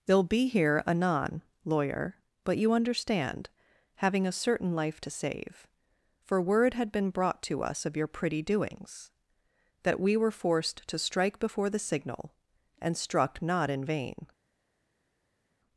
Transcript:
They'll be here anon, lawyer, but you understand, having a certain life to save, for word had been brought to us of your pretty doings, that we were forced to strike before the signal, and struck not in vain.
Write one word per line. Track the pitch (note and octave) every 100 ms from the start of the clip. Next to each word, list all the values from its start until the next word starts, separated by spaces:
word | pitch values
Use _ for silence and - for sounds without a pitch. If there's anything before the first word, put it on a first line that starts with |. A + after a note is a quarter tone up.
| -
They'll | F#3+
be | F3+ A3 B3+
here | G#3+ D3+ D3 -
anon, | E3+ F3+ D3 - D#3+ _ _
lawyer, | E3 D#3 C#3+ - C#3+ - _ _
but | - -
you | A3
understand, | A#3 A#3 A#3 - G3+ C3 - - _ _ _ _
having | - F#3+ G3
a | F#3+
certain | F3+ - A#3+ F3+
life | E3 D#3 -
to | D3
save, | - D3 - - - - _ _ _ _ _
for | - F#3+
word | F3+ G#3+ B3
had | B3 A3+
been | G#3 G3
brought | F#3 F#3 -
to | - C#3
us | - -
of | D#3+
your | D3+ D3+
pretty | - E3 D#3
doings, | D#3+ G3+ C#3+ - - - - _ _ _ _ _ _ _
that | F3+ -
we | F#3+ A3
were | A3
forced | - F3 D#3+ D#3+ - -
to | D#3+
strike | - F#3+ F#3+ -
before | A3 - G3+
the | G#3
signal, | - D3 C3+ - - _ _ _ _ _
and | E3 E3
struck | - D#3+ E3 -
not | E3 F3+ C#3+
in | C#3
vain. | C3+ D#3 B2 - - _ _ _ _ _ _ _ _ _ _ _ _ _ _